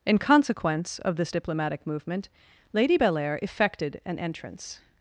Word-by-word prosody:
In 210 Hz, +2 st, +5 dB
consequence 200 Hz, -, +3 dB
of 190 Hz, -2 st, -2 dB
this 170 Hz, -2 st, -2 dB
diplomatic 160 Hz, -4 st, -3 dB
movement 165 Hz, +5 st, -6 dB, 0.4 s
Lady 255 Hz, +12 st, +4 dB
Bellair 150 Hz, -, +2 dB
effected 200 Hz, -7 st, -1 dB
an 175 Hz, -3 st, -6 dB
entrance. 170 Hz, -2 st, -9 dB
175 Hz, 130 wpm, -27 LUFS, 155-210 Hz, 0.4 s, In